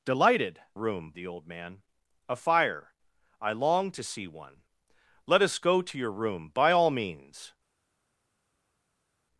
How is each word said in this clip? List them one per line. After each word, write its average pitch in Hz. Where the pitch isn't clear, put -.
"Delighted," 135
room 95
the 90
old 87
man. 87
"A 127
fire. 147
I 107
long 170
to 127
see 104
one. 76
Let 180
us 190
go 185
to 175
your 120
room, 95
by 151
all 170
means." 85